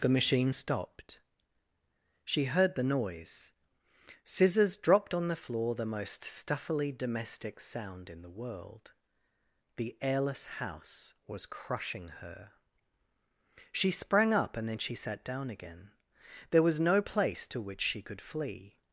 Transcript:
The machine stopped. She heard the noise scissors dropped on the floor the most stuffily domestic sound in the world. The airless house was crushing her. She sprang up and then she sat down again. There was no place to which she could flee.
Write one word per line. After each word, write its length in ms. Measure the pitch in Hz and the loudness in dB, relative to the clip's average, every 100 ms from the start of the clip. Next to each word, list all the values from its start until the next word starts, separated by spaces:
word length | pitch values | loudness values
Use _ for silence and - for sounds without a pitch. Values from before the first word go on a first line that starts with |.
The 80 | 127 | 6
machine 440 | 131 - 127 131 | 4 4 4 4
stopped. 680 | 131 - 120 - - - - _ _ _ _ _ _ _ _ _ _ | 2 0 -2 -2 -12 -16 -16 _ _ _ _ _ _ _ _ _ _
She 220 | - 151 | -4 0
heard 320 | 135 156 185 185 | 2 4 4 4
the 80 | |
noise 680 | 131 139 101 85 82 - - _ _ _ _ _ - - | 2 2 0 -4 -10 -14 -14 _ _ _ _ _ -20 -12
scissors 540 | - - 185 196 202 - | -4 4 6 8 4 4
dropped 360 | - 202 - | 6 6 6
on 140 | 175 170 | -2 -2
the 80 | |
floor 400 | 165 - 117 117 | -4 -4 -2 0
the 100 | 117 | 0
most 380 | 110 107 101 - | -2 -4 -4 -6
stuffily 680 | - - - 147 - 156 147 | -4 -2 -2 -4 -2 -2 -2
domestic 680 | 131 123 117 113 - 107 - | -2 -2 -2 -4 -6 -8 -6
sound 500 | - 120 101 92 90 | -6 -6 -8 -10 -12
in 120 | 85 | -12
the 80 | 87 | -12
world. 640 | 92 123 95 90 107 - _ _ _ _ _ _ _ _ | -10 -8 -8 -10 -16 -20 _ _ _ _ _ _ _ _
The 220 | - 117 - | -6 -6 -2
airless 440 | 139 135 139 135 | 0 2 0 -2
house 720 | - - 113 76 - - - _ - | -6 -6 -6 -8 -12 -12 -14 _ -10
was 200 | 101 - | -10 -10
crushing 600 | - - 123 - 104 85 - | -14 -6 -6 -6 -8 -12 -14
her. 320 | 87 90 101 _ _ _ _ _ _ _ _ _ _ - - | -14 -14 -18 _ _ _ _ _ _ _ _ _ _ -20 -10
She 180 | - 190 | 0 2
sprang 420 | - - 202 220 | 2 2 4 6
up 220 | 214 107 | 4 2
and 140 | - 113 | -4 -4
then 80 | 110 | -4
she 180 | - | -4
sat 300 | 120 120 104 | -4 -4 -6
down 240 | - 131 135 | -6 -6 -6
again. 420 | 104 85 85 98 _ _ _ - - - | -10 -12 -16 -20 _ _ _ -20 -20 4
There 120 | 165 | 6
was 160 | 165 156 | 6 4
no 220 | 165 196 | 4 4
place 460 | 202 214 147 90 - | 2 0 0 0 -6
to 100 | 127 | -6
which 220 | 98 98 | -6 -4
she 200 | - 110 | -4 -4
could 200 | - 101 | -8 -12
flee. 580 | - 156 139 92 98 _ _ | -8 -6 -6 -6 -14 _ _